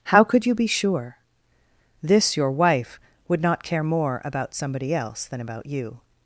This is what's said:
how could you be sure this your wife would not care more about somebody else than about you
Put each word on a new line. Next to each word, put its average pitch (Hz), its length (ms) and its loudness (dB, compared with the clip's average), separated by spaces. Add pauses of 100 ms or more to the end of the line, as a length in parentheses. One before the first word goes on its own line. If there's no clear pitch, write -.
how 202 180 8
could 226 220 2
you 247 100 2
be 233 120 0
sure 151 500 -2 (840)
this 202 320 4
your 139 160 0
wife 143 480 0 (280)
would 170 140 0
not 170 220 0
care 160 200 -2
more 156 420 -2
about 135 300 -6
somebody 135 380 -4
else 113 320 -6
than 127 140 -10
about 113 260 -10
you 123 340 -8 (260)